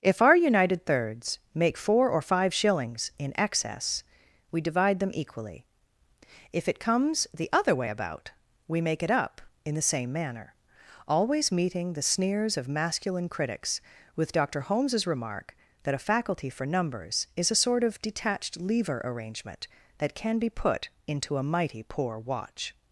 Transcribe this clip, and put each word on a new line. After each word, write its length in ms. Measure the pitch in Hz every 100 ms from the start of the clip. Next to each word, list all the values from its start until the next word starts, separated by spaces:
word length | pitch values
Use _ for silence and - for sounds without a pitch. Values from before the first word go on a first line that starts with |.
If 180 | 190 185
our 160 | 240
united 480 | 349 330 208 185 185
thirds 540 | - 135 110 117 - - _
make 240 | 156 165 -
four 320 | - 226 262
or 140 | 160
five 320 | - 185 190
shillings 580 | - 208 180 117 117 - -
in 160 | 143 -
excess, 640 | 208 - 110 101 - - _ _ _ _ _
we 120 | 165
divide 360 | 160 165 196 190
them 140 | 190
equally; 540 | - 147 - 107 80 _ _ _ _ _ _ - - -
if 160 | 170 -
it 100 | -
comes 480 | - 233 294 320 - 151
the 140 | 160
other 240 | 349 403 139
way 140 | 117
about, 420 | 107 92 78 - _ _ _ -
we 120 | 165
make 220 | 165 160
it 80 | 170
up 320 | 240 - - - _ 151
in 80 |
the 160 | 151 -
same 220 | 143 123
manner; 420 | 151 156 113 - _ _ _ - - -
always 420 | 156 220 302 294
meeting 440 | 180 180 180 175
the 100 | 156
sneers 520 | - - 190 202 214 185
of 120 | 127
masculine 600 | 147 165 - 202 185 175
critics 540 | - 135 104 - - - - - -
with 160 | 160
Doctor 280 | 165 143 147
Holmes's 480 | 131 208 277 233 180
remark 480 | 143 113 101 - _ _ _
that 140 | - 135
a 140 | -
faculty 400 | 226 233 180 135
for 180 | - 135
numbers 580 | 180 170 117 85 - - -
is 140 | 175
a 160 | 220 247
sort 160 | 240
of 180 | 233 -
detached 560 | 220 - 220 202 - 165
lever 460 | 180 233 185 127
arrangement 640 | 123 120 110 110 - - - - _ _
that 160 | 147
can 240 | - 220 226
be 120 | 226
put 400 | - 190 - - _ -
into 300 | 147 - 139
a 60 |
mighty 380 | 139 170 165 110
poor 380 | 110 - 127 110
watch. 560 | 117 123 - - - _ _